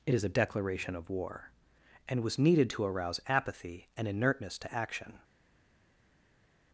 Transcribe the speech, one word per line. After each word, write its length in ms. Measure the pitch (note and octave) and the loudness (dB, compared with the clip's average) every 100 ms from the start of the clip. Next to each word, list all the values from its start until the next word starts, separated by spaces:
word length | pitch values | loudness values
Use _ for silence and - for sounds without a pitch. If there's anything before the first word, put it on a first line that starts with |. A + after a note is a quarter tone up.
| - | 2
It 80 | |
is 100 | A#2+ | 2
a 60 | G2+ | 2
declaration 640 | G#2 A2 G#2+ G2 F#2 - F2+ | 2 2 0 -2 -4 -4 -8
of 140 | E2 | -4
war, 420 | F#2+ F2 - - _ _ _ _ - - | -4 -4 -8 -14 _ _ _ _ -20 -4
and 160 | B2+ | -2
was 140 | A2+ - | 0 4
needed 320 | D3 E3+ A#2+ | 6 8 4
to 140 | - G2+ | 2 0
arouse 340 | F#2 F2 - - | 0 -2 -4 0
apathy 600 | C3+ - - F2+ F2 - - | 0 0 -10 -12 -12 -14 -6
and 100 | A2 | -4
inertness 500 | G2+ B2+ - F#2+ - | 0 0 0 -6 -10
to 140 | - | -6
action. 440 | A#2 A2 - - - _ _ _ _ _ _ _ _ _ _ _ _ _ _ _ | -6 -6 -8 -12 -18 _ _ _ _ _ _ _ _ _ _ _ _ _ _ _